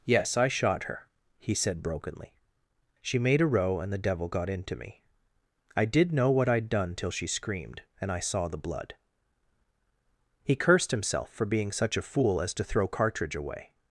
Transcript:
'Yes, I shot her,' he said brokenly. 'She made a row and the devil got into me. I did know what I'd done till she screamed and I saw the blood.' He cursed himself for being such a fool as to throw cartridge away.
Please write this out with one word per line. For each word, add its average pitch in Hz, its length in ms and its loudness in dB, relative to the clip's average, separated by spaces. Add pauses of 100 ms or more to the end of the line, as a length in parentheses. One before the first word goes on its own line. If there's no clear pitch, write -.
'Yes, - 320 2
I 123 100 4
shot 104 380 0
her,' - 220 -10 (320)
he - 140 -4
said 85 300 -2
brokenly. 82 500 -6 (680)
'She - 180 -2
made 131 220 4
a 170 40 6
row 95 340 2
and 95 120 -4
the 98 60 -2
devil 92 300 0
got 90 220 -2
into 95 260 -4
me. - 280 -14 (720)
I 107 100 4
did 160 260 4
know 135 180 4
what 131 200 4
I'd 113 200 2
done 90 260 0
till 90 160 -4
she - 160 -6
screamed 82 540 -6 (180)
and 95 120 -4
I 90 80 -2
saw 87 280 -2
the 82 100 -6
blood.' 78 380 -8 (1500)
He 139 120 2
cursed - 360 4
himself - 400 -2
for - 140 -2
being 104 260 0
such - 260 -2
a 92 40 -2
fool 101 400 2
as 92 140 -4
to - 80 -4
throw 101 240 0
cartridge 98 480 -2
away. 73 360 -8 (180)